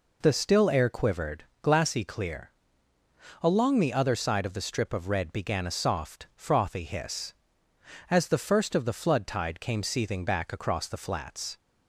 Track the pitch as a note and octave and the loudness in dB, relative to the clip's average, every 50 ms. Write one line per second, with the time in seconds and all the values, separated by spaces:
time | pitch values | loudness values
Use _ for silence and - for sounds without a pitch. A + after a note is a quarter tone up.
0 | _ _ _ _ - D#3 C3+ - - - G3 G#3+ G#3+ F3 C#3+ C3+ B2 A#2 - - | _ _ _ _ 2 2 4 4 2 4 4 6 6 6 4 4 2 2 0 0
1 | - A2 F2+ F2 D#2+ D2+ D2+ D2+ - _ _ _ - D3 D3+ D#3+ E3 - - B2+ | 0 0 0 0 -4 -6 -6 -10 -14 _ _ _ 2 2 4 4 2 0 -2 -4
2 | F#2+ - - - G2+ E2+ D2+ C#2 - _ _ _ _ _ _ _ _ _ _ _ | -6 -6 -6 -6 -6 -6 -6 -10 -14 _ _ _ _ _ _ _ _ _ _ _
3 | _ _ _ _ - - - - - E3+ F#3 G#3+ A#3+ C4+ C#4 A#3+ F3 B2+ G#2 C3 | _ _ _ _ -20 -20 -10 0 2 4 4 4 4 4 4 4 4 2 2 2
4 | C3+ C3+ A#2+ - - - A2 G2+ F#2+ G2 F#2 G2+ - - - - A#2 - - G2 | 2 2 2 0 0 0 0 0 0 -2 -4 -6 -8 -4 -2 -2 -2 -2 -2 -4
5 | E2+ F#2+ G2+ G2 F2+ E2 - A2+ F2+ - G#2+ F#2+ F2+ F2 - - - C#3 G#2 E2+ | -2 0 0 0 0 -2 -4 -6 -4 -2 -2 -2 -2 -2 -4 0 0 0 0 0
6 | D2+ - - _ - _ _ _ - - D#3 B2 G2+ F2+ - F#2+ E2 D#2+ G2 E2 | -4 -8 -14 _ -20 _ _ _ -2 2 2 2 2 0 -4 -10 -8 -6 -8 -8
7 | - - - - - - _ _ _ _ _ _ _ _ _ _ _ - - - | -8 -8 -8 -10 -10 -12 _ _ _ _ _ _ _ _ _ _ _ -20 -20 -20
8 | - - F3+ F3+ - - E3 C3+ - - G3 A3 G3+ - - E3+ A#2+ A#2 G#2+ - | -4 2 2 2 4 2 -2 -2 2 2 2 2 2 2 -2 0 0 -2 -4 -2
9 | - F3 D3+ B2 G2 - - G2 E2+ E2 D#2+ - - - A2+ G#2+ G2 - - B2 | 0 2 2 2 0 -2 -4 -4 -4 -4 -6 -6 -4 -2 -2 -2 -2 -2 -2 -2
10 | A2 G2 G#2+ F#2 F2+ - G2 E2 E2 - - - - - F2+ D#2+ - - - - | -2 -2 -2 -4 0 0 0 -2 -2 -6 -8 -6 -2 -2 -2 -2 -2 -6 -10 -8
11 | - - G2 D#2+ C2+ - _ - - - - _ _ _ _ _ _ | -6 -6 -6 -6 -6 -10 _ -10 -10 -10 -12 _ _ _ _ _ _